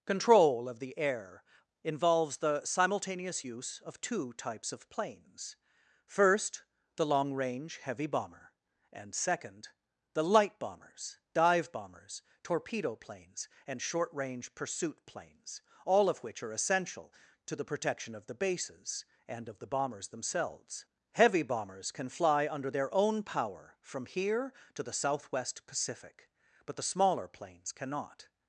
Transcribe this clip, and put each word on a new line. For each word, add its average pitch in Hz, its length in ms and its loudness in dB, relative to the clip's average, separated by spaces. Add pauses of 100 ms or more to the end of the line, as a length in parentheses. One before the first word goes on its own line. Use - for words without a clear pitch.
Control 180 600 8
of 117 120 -8
the 131 180 -8
air 117 460 -2 (400)
involves 165 540 2
the 147 260 2
simultaneous 185 840 0
use 123 380 -10
of - 200 -12
two 147 320 -4
types - 380 -8
of - 160 -12
planes 98 680 -10 (480)
first, - 580 4 (320)
the 165 100 2
long 139 280 2
range 135 440 -4
heavy 139 280 -4
bomber; 113 480 -6 (400)
and, 104 200 -14
second, 107 560 -4 (440)
the 156 100 2
light 208 340 4
bombers, - 600 -12 (160)
dive 170 400 4
bombers, 95 480 -12 (220)
torpedo 160 520 -2
planes, 92 540 -16 (180)
and 127 140 -6
short 170 320 -2
range 131 420 -8
pursuit - 500 -6
planes, - 560 -16 (240)
all 190 220 6
of - 160 -2
which - 180 -10
are 110 120 -8
essential 170 600 -2 (320)
to - 80 -6
the 135 120 -6
protection 135 500 -4
of 101 100 -14
the 113 100 -10
bases 165 680 -4 (240)
and 117 220 -10
of 104 100 -16
the 110 80 -12
bombers 127 400 -2
themselves. - 760 -6 (260)
Heavy 190 320 6
bombers 101 480 -4
can 131 160 -6
fly 147 400 4
under 135 240 -4
their 139 220 -2
own 214 280 4
power 123 600 -4
from 127 240 -8
here 220 480 -4 (200)
to 139 100 -8
the 120 100 -8
southwest - 720 -4
Pacific, - 640 -8 (360)
but 143 120 -8
the 131 40 -6
smaller 175 460 0
planes 90 460 -14
cannot. 135 560 -8 (200)